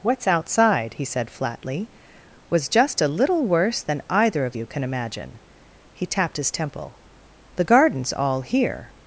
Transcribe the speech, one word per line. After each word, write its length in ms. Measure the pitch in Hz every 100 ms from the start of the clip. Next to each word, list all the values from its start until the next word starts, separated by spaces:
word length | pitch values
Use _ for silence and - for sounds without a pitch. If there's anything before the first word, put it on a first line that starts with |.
"What's 260 | 214 262 -
outside," 680 | 170 - - 226 147 113
he 100 | -
said 240 | 139 127 117
flatly, 600 | - 127 117 127 143 226 - - - - - -
"was 200 | 170 143
just 320 | 220 277 -
a 60 | 151
little 380 | 160 294 349
worse 360 | 233 170 202 233
than 200 | - 147 -
either 360 | 190 226 156
of 120 | 127
you 100 | 120
can 180 | 113 143
imagine." 560 | 131 131 117 104 65 - - - - - -
He 140 | - 180
tapped 300 | - 170 -
his 160 | 135
temple. 480 | - 151 - 143 - - - - - - -
"The 80 |
garden's 500 | 175 240 311 143 127
all 280 | - 139 131
here." 520 | 131 269 208 62 - -